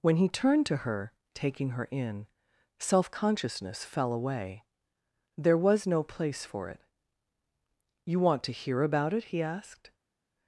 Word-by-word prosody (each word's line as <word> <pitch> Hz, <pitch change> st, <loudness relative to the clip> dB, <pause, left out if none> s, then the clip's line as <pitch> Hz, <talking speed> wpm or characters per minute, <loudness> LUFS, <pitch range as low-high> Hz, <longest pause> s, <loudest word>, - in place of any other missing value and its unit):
When 165 Hz, -2 st, +5 dB
he 190 Hz, +2 st, +6 dB
turned 275 Hz, -, +4 dB
to 155 Hz, -, 0 dB
her, 110 Hz, -5 st, -5 dB, 0.2 s
taking 140 Hz, -1 st, -2 dB
her 120 Hz, -2 st, -5 dB
in, 115 Hz, -6 st, -5 dB, 0.5 s
self 185 Hz, -1 st, +3 dB
consciousness 125 Hz, -, -2 dB
fell 130 Hz, -5 st, -2 dB
away. 115 Hz, -5 st, -4 dB, 0.7 s
There 165 Hz, +1 st, +6 dB
was 200 Hz, +4 st, +4 dB
no 170 Hz, -4 st, +3 dB
place 150 Hz, -2 st, -5 dB
for -, -, -8 dB
it. -, -, -14 dB, 1.3 s
"You 175 Hz, +1 st, 0 dB
want 170 Hz, -7 st, +4 dB
to 125 Hz, -4 st, -5 dB
hear 130 Hz, 0 st, -1 dB
about 150 Hz, 0 st, +2 dB
it?" 220 Hz, +1 st, -1 dB
he 170 Hz, -2 st, -2 dB
asked. 165 Hz, +6 st, -8 dB
150 Hz, 150 wpm, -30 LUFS, 125-180 Hz, 1.3 s, he